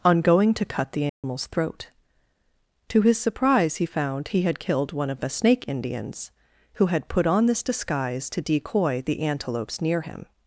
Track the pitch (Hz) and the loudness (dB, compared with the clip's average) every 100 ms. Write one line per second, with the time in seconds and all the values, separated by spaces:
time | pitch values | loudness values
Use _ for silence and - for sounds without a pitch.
0 | 180 170 170 175 214 220 - - 131 151 | 6 4 6 6 6 2 -2 -4 -4 -2
1 | 143 _ 135 127 - - 160 - - _ | -4 _ -8 -6 -6 -4 -4 -6 -18 _
2 | _ _ _ _ _ _ _ _ _ 220 | _ _ _ _ _ _ _ _ _ 4
3 | 214 226 226 - 262 262 165 - 170 160 | 4 4 -2 0 2 4 2 0 -2 -2
4 | 143 135 147 190 180 156 - 139 143 143 | -2 -4 -2 0 0 -2 -2 -2 -2 -2
5 | 139 135 135 - 226 247 - 135 120 117 | -4 -4 -6 2 2 2 0 -6 -4 -6
6 | 107 - - _ _ _ _ - 180 170 | -8 -12 -16 _ _ _ _ -2 0 0
7 | - 190 170 190 233 233 - 240 - 143 | -2 -2 0 2 2 0 -4 -6 -4 -4
8 | 131 127 - - 151 151 - 214 165 127 | -4 -6 -6 -8 -2 -2 0 0 0 0
9 | 131 - 156 143 - 117 110 - 160 170 | -2 -2 -2 -2 -4 -4 -6 -4 -2 -2
10 | 156 - - _ | -4 -12 -16 _